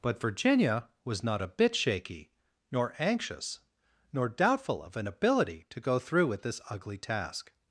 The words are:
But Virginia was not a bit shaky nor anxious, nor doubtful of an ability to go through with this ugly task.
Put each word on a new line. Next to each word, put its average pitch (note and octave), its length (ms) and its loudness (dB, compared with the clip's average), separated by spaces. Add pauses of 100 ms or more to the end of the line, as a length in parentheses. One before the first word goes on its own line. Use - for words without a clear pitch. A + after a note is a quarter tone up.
But A#2+ 180 0
Virginia B2 680 2 (180)
was G#2+ 180 -4
not G#2+ 180 0
a F#2 60 -2
bit A3+ 280 2
shaky F2 540 -2 (420)
nor B2 280 -2
anxious, F3+ 600 -4 (540)
nor B2+ 160 0
doubtful F3 520 2
of D#2+ 140 -16
an A2 100 -4
ability A#2+ 640 0
to - 120 -12
go B2+ 180 2
through E3 280 2
with G#2 160 -2
this A#2 260 -4
ugly G2+ 280 -8
task. - 540 -6 (200)